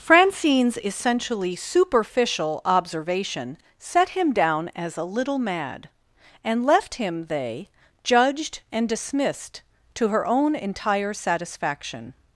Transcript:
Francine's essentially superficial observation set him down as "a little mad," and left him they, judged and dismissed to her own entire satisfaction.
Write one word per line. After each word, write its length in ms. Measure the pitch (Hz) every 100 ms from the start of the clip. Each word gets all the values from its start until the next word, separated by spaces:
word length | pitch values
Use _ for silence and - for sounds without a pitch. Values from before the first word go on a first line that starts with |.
Francine's 760 | - 330 381 - 320 262 240 226
essentially 760 | 202 - 254 240 - 220 180
superficial 1040 | 175 - 349 370 247 208 - 240 - 156 156
observation 920 | - 185 175 165 156 185 196 156 123 151 _ _
set 320 | - 349 370
him 240 | 370 339
down 380 | 208 160 156 170
as 220 | - 170 170
"a 60 |
little 340 | 175 214 262 277
mad," 520 | 220 175 139 - - _ _ _ _ _
and 220 | 220 233
left 300 | 254 349 -
him 320 | - 202 165 165
they, 420 | 151 123 117 202 _ _ _
judged 600 | - 240 262 285 311 - _
and 180 | 220 226
dismissed 720 | 220 - 277 254 147 - - _ _ _
to 140 | - 220
her 180 | 208
own 300 | 170 247 294
entire 580 | 302 196 190 220 202 202
satisfaction. 1000 | 208 - 170 175 - 156 143 - 120 117 - _